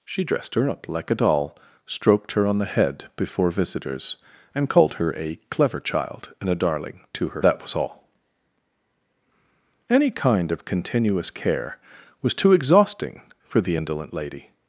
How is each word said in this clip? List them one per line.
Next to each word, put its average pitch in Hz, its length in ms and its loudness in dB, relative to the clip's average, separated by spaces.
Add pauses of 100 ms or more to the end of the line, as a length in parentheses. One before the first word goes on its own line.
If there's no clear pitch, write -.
She - 180 -4
dressed - 320 -4
her 139 140 0
up - 180 -8
like 82 240 -6
a 117 40 2
doll, 76 420 2 (280)
stroked - 480 2
her 101 140 2
on 101 120 0
the 101 60 -2
head 76 500 -2
before 90 360 0
visitors 82 680 -4 (360)
and 143 160 -2
called - 260 4
her 82 200 -2
a 80 240 -6 (100)
clever 135 300 0
child - 640 -6
and 95 80 -2
a 90 60 2
darling 82 460 -4 (120)
to - 160 -4
her 87 140 -6
that 90 180 4
was - 140 -8
all. - 320 -6 (1800)
Any 269 220 4
kind 92 420 2
of - 120 -6
continuous 98 680 -2
care 69 480 -4 (440)
was 127 120 0
too 196 180 4
exhausting 156 680 2 (180)
for - 200 0
the 87 160 -2
indolent 78 380 -6
lady. 71 380 -10 (180)